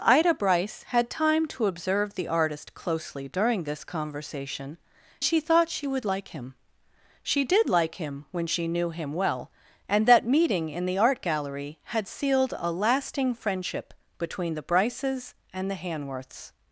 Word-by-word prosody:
Ida 315 +8 +7
Bryce 190 - +1
had 240 -1 +2
time 315 0 +3
to 225 -6 0
observe 195 +3 -1
the 180 - -3
artist 155 -3 -1
closely 155 -5 -4
during 200 - +1
this 150 0 -5
conversation, 145 -2 -6 0.5
she 325 -1 +4
thought 330 +1 +4
she 285 -4 -3
would 265 -3 -2
like 195 -1 -2
him. 130 -4 -10 0.7
She 280 - +3
did 400 - +4
like 165 -2 +2
him 145 -4 -6
when 170 -2 -2
she 170 0 0
knew 170 0 0
him 160 -3 -6
well, 190 +4 -1 0.4
and 210 +2 +3
that 245 -2 +9
meeting 245 - +3
in 175 +4 -4
the 185 +1 -1
Art 245 +5 +4
Gallery 145 -2 -3
had 220 -4 -2
sealed 265 -2 +1
a 170 - -1
lasting 250 - +1
friendship 190 -5 -4 0.3
between 170 -1 -3
the 155 - -6
Bryces 245 - 0 0.2
and 190 +1 -4
the 195 - -3
Hanworths. 140 -7 -7
185 Hz, 160 wpm, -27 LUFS, 160-245 Hz, 0.7 s, that